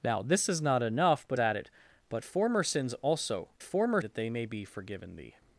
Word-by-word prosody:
Now 115 -4 0
this 185 - +3
is 175 -5 +1
not 130 -5 +3
enough, 150 +6 +3
but 130 -2 -2
added: 110 -3 +1 0.4
'But 115 0 -5
former 210 - +1
sins 135 -5 -1
also 155 +3 -1
former 210 +1 +1
that - - -10
they 110 0 -3
may 115 0 -4
be 105 -2 -8
forgiven 100 0 -12
thee.'" - - -17
130 Hz, 195 wpm, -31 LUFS, 115-180 Hz, 0.4 s, this